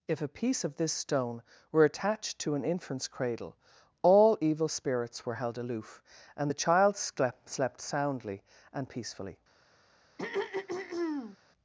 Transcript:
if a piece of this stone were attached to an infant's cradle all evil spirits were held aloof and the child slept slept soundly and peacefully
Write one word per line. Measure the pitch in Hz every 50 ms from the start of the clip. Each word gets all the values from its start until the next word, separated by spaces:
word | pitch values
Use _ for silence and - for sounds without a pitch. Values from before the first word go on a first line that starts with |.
| _
if | - 160 -
a | 156
piece | 139 _ - 226 247 262 - -
of | 156 143
this | - 165 156
stone | - - - - 151 135 127 120 120 117 - _ - - _ _
were | - 156 156
attached | 143 - - - 196 220 - - - - _
to | - - 147
an | 143 110
infant's | 143 175 180 - - 139 131 -
cradle | - - - 135 123 117 110 101 82 - _ _ _ - - _ _ _ _
all | - 175 190 202 214 220 214 -
evil | 156 156 156 151 160
spirits | 156 - - _ 143 127 120 120 120 - - -
were | 123 113
held | 107 123 120 117
aloof | 123 120 120 120 110 107 - - - _ _ - - - - -
and | - 143 147
the | 143
child | - - 170 170 185 196 202 202
slept | - - - _ - 135 123 - _ _ -
slept | - - 135 120 - -
soundly | - - - 143 143 143 139 123 113 107 98 101 _ _ - - _ - -
and | 139 131 -
peacefully | - 127 104 - - - 98 95 - _ _ _ _ _ _ _ _ _ _ _ _ _ _ _ _ - - 453 - 392 440 - - 392 392 - 359 370 381 359 349 339 339 320 302 285 233 208 196 _ _ _ _ _